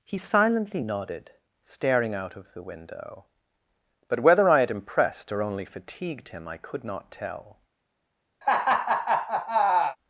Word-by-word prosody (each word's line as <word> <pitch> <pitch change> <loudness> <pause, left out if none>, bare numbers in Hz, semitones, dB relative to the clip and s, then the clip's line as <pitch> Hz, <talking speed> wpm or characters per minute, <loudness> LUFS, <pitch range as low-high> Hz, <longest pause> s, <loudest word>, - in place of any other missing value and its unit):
He 200 - -7
silently 210 +1 +2
nodded, 105 - -7 0.3
staring 120 -4 0
out 95 -2 -8
of 100 0 -19
the - - -13
window, 80 -2 -15 0.8
but - - -2
whether 180 +3 +7
I 150 - +8
had 125 - +1
impressed 100 0 -2
or 105 0 -2
only 100 -2 -5
fatigued 125 - -10
him 85 -2 -14
I 80 0 -10
could - - -11
not - - -10
tell. - - -11
105 Hz, 125 wpm, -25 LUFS, -, 0.8 s, I